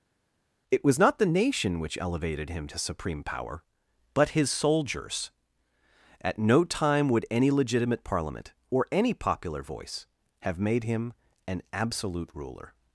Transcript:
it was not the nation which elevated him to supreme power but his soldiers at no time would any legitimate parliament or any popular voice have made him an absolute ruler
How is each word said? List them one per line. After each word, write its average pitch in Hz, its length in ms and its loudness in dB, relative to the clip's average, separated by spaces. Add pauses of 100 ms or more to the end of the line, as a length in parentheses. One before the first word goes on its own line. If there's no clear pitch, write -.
(720)
it - 120 0
was 139 140 6
not 220 200 6
the 208 80 4
nation 170 520 2
which 80 200 -6
elevated 80 520 -4
him 82 180 -6
to - 100 -10
supreme 82 440 -6
power 62 400 -8 (520)
but 147 160 4
his 151 200 0
soldiers 147 800 -2 (880)
at 90 200 -4
no 120 240 6
time 147 440 2
would 113 220 4
any 127 220 4
legitimate 120 500 2
parliament 76 500 -4 (160)
or 127 220 0
any 208 240 2
popular 82 480 -4
voice - 440 -12 (340)
have 87 180 -4
made 110 240 2
him 117 300 -4 (340)
an 92 160 -6 (100)
absolute 98 640 -4
ruler 64 420 -12 (180)